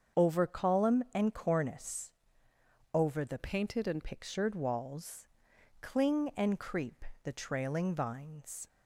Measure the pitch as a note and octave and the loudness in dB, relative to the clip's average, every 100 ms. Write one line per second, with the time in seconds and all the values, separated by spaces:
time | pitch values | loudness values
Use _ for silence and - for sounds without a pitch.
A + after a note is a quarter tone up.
0 | _ - F3 E3 F3 - F#3 F#3+ A3 B3 | _ 4 6 6 0 2 4 4 4 4
1 | B3 G3 G#3+ - - E3 C#3 - - - | 2 0 0 0 2 2 2 -4 -10 -10
2 | - _ _ _ _ _ _ _ _ D#3+ | -12 _ _ _ _ _ _ _ _ 2
3 | D#3+ D3 C#3 B2+ - G3 G#3 A#3 G#3 D#3 | 2 0 -4 -6 -4 -2 0 -2 -2 -2
4 | - - - - G#3+ G3+ C3 A#2+ C3 C#3+ | -4 -8 -6 -2 -2 0 0 0 -4 -10
5 | - - - _ _ _ _ - - C4 | -12 -16 -20 _ _ _ _ -18 -4 2
6 | C#4 D4 D4 - G3+ G3+ - F3+ B2+ - | 4 2 0 0 0 0 -2 -4 -4 -6
7 | - - - - - C3+ C3+ D#3 F#3 D#3 | -10 -8 -8 -8 -4 -2 0 0 0 0
8 | A#2+ B2 D3 D3+ - - - _ | -2 -4 -12 -16 -14 -14 -14 _